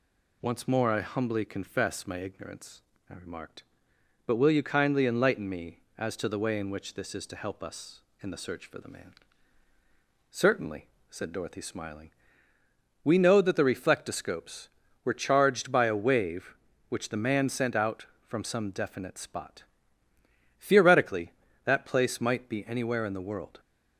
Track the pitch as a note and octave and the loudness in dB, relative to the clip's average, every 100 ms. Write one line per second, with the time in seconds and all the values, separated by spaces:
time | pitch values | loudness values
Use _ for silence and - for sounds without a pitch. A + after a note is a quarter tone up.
0 | _ _ _ _ A#2+ A#2+ - C3 A#2+ G#2+ | _ _ _ _ -4 -4 0 2 4 2
1 | - C3+ B2 A2+ G#2 G2+ F2+ - G#2+ - | -2 -4 -2 -2 -4 -8 -4 -2 -2 -4
2 | - F2+ F#2+ - F#2 G#2 - - _ _ | -10 -8 -8 -12 -16 -16 -18 -20 _ _
3 | _ F#2+ F2+ E2+ D#2 - _ _ _ _ | _ -18 -14 -14 -14 -18 _ _ _ _
4 | _ _ - A2+ C#3+ D3+ - C#3+ C#3+ C#3 | _ _ -4 4 4 4 0 0 2 2
5 | B2+ A#2 C3 G#2+ G2 F2+ E2+ - _ - | 2 2 2 0 -6 -8 -10 -16 _ -8
6 | G#2+ - A2+ G#2+ A2 G#2+ G2 G2 - - | -8 -4 -4 -2 -2 -2 -4 -6 -8 -12
7 | F#2 G2 - - G#2 - E2 - - - | -10 -10 -12 -10 -10 -8 -12 -12 -16 -20
8 | _ _ G2 E2+ - E2+ - - - F#2 | _ _ -12 -10 -10 -12 -12 -18 -16 -20
9 | F2 - _ _ _ _ _ _ _ _ | -20 -20 _ _ _ _ _ _ _ _
10 | _ _ _ - F#3 A3 D#2+ D2+ _ _ | _ _ _ 4 4 4 -6 -10 _ _
11 | _ - E2 F#2 E2+ G2 - F#2 D#2+ D2+ | _ -12 -8 -8 -8 -10 -12 -10 -12 -14
12 | D#2+ _ _ _ _ _ _ _ _ _ | -18 _ _ _ _ _ _ _ _ _
13 | C#3 F#3 F3+ G3+ F3+ E3 C3+ A#2+ - D3 | 2 6 8 6 4 2 2 2 2 2
14 | - - - E2+ - - - _ _ _ | 0 -8 -6 -8 -8 -20 -20 _ _ _
15 | B2+ A#2 - C#3 C3+ B2 - B2+ A#2 G#2+ | -6 -4 2 4 4 2 -2 2 2 2
16 | A2 B2+ F2+ F2 - - _ _ _ A2+ | 2 2 0 -6 -12 -20 _ _ _ -6
17 | - G#2+ A#2+ C#3 C3+ - B2+ A2 A2 - | -4 -4 0 0 0 -2 -2 0 -2 -4
18 | - _ _ A2+ - A#2+ G#2 F#2+ G#2 - | -16 _ _ -8 -6 -6 -6 -6 -6 -6
19 | F#2 - - F2 D2+ - _ _ _ _ | -12 -12 -12 -10 -12 -20 _ _ _ _
20 | _ _ _ _ _ _ - G3+ F3 E3+ | _ _ _ _ _ _ 6 8 10 8
21 | - F#2 E2+ _ _ _ - C3+ - C3 | 6 -6 -8 _ _ _ 0 0 2 2
22 | B2 - A#2+ B2 - G#2+ G2 A#2+ A#2 A#2+ | 2 0 0 -2 -4 -8 -4 -4 -2 -2
23 | G#2+ G2 F#2 G2+ D#2 - _ _ _ | -2 -6 -6 -8 -10 -16 _ _ _